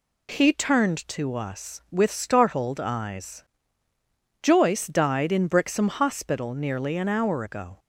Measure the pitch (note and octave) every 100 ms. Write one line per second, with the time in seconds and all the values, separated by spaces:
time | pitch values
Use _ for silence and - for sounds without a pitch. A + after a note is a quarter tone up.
0 | _ _ - - C#4+ - - C4+ G#3 D#3+
1 | - - C#3 A#2+ G2+ F#2+ - - _ F3
2 | G#3 - - B3 A3+ C#3+ B2 C#3 G2 A#2+
3 | G#2+ G2 - - _ _ _ _ _ _
4 | _ _ _ _ - F4+ G#3+ G3+ - E3
5 | D3 C3+ D#3 F#3+ F3+ F3 - - G#3 -
6 | C#4 - - C3+ A#2+ C3 D3 C3 C#3 E3+
7 | F#3+ G#3 A3+ D3+ G#2+ G#2 F2+ F#2